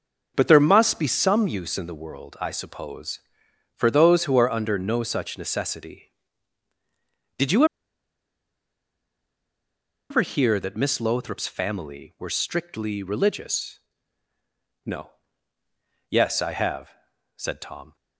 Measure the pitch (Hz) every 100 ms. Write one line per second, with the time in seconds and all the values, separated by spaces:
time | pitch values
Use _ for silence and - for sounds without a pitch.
0 | _ _ _ - 127 151 151 202 226 -
1 | 143 - 185 214 202 101 85 - 85 78
2 | 80 69 71 - 85 - 78 - 76 67
3 | 73 - _ _ _ _ _ _ 117 135
4 | 170 175 - 131 120 113 107 101 95 117
5 | 117 101 87 - 87 110 92 82 80 80
6 | _ _ _ _ _ _ _ _ _ _
7 | _ _ _ - 139 202 311 _ _ _
8 | _ _ _ _ _ _ _ _ _ _
9 | _ _ _ _ _ _ _ _ _ _
10 | _ 175 - - 123 101 95 104 143 -
11 | 110 123 120 101 - - 95 101 76 71
12 | 78 _ 90 - - 170 - - 110 104
13 | 92 107 202 - - - - - _ _
14 | _ _ _ _ _ _ _ _ - 82
15 | - _ _ _ _ _ _ _ _ _
16 | _ 113 110 - 85 82 101 69 - _
17 | _ _ _ _ - 73 - 71 71 _
18 | _